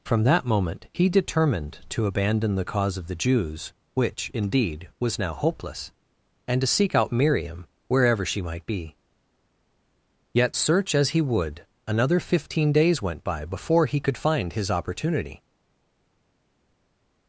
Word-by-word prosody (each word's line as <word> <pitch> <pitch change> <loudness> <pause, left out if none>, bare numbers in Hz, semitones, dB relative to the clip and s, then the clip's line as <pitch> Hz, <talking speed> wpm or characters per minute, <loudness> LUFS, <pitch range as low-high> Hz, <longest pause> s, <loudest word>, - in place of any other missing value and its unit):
From 115 -2 +1
that 125 +1 +4
moment 100 -8 -1
he 180 +2 +3
determined 160 - +1
to 110 -2 -1
abandon 105 +1 0
the 95 -1 -1
cause 100 -1 -2
of 90 -3 -8
the 90 - -6
Jews, 85 -7 -1 0.2
which, - - -1
indeed, 100 - -1
was 120 -2 -1
now 90 -5 -2
hopeless, - - -4 0.6
and 125 +1 +1
to 130 - +1
seek 200 +9 +3
out - - +3
Miriam, 105 - 0 0.2
wherever 120 -6 +3
she 100 +3 -2
might 85 -1 -7
be. 85 -9 -6 1.4
Yet, 125 +1 +2
search 185 +2 +3
as 145 -2 +4
he 165 +2 +2
would, 85 - -2 0.2
another 125 +11 +2
fifteen 155 -3 0
days 155 -1 +4
went 85 -6 -5
by 75 0 -4
before 160 - +2
he 145 0 -1
could 140 -2 -2
find 150 - 0
his 105 -4 -3
opportunity. 115 - -3
115 Hz, 145 wpm, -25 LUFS, 90-145 Hz, 1.4 s, that